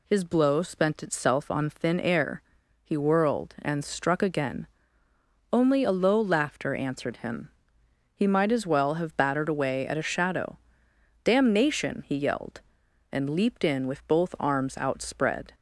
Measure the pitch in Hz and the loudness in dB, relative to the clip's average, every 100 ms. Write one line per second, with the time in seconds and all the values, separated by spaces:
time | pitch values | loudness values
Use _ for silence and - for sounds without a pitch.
0 | _ 208 175 165 147 143 180 - 156 147 | _ 0 2 2 4 2 -2 0 0 0
1 | - - 131 131 - 143 151 - 165 175 | -10 -2 0 0 0 -2 -2 -2 -2 0
2 | - 175 131 - _ _ _ _ _ 151 | 0 0 0 -4 _ _ _ _ _ -2
3 | 147 165 151 98 - - - 147 - - | 2 4 2 0 -6 -8 -6 -4 -6 -4
4 | - 180 202 165 139 - - _ _ _ | -2 0 0 -2 -4 -6 -12 _ _ _
5 | _ _ _ _ _ 233 254 269 254 190 | _ _ _ _ _ 2 4 4 2 2
6 | 185 214 208 160 147 - 139 131 131 131 | 2 2 2 0 0 -4 -6 -4 -4 -6
7 | 123 107 113 - 151 _ _ _ _ _ | -8 -8 -8 -8 -12 _ _ _ _ _
8 | _ _ 196 196 208 240 190 147 139 160 | _ _ 2 2 2 0 2 2 2 0
9 | 165 - 139 143 156 147 135 131 135 151 | -4 0 0 0 -2 0 0 -2 -4 -4
10 | - - 180 160 - - _ _ _ _ | -4 -2 -2 -2 -6 -10 _ _ _ _
11 | _ _ - 254 254 202 294 - 139 - | _ _ 2 4 4 4 2 0 -6 -8
12 | - 143 139 - - - _ _ _ _ | -6 -2 -2 -2 -8 -16 _ _ _ _
13 | _ 135 139 160 233 _ 175 135 131 139 | _ -4 -2 0 0 _ 0 0 -4 -6
14 | - 160 180 - 143 139 135 - 135 - | 0 2 2 -2 0 0 -2 -4 -4 -4
15 | - - 127 65 - _ | -10 -2 -2 -2 -10 _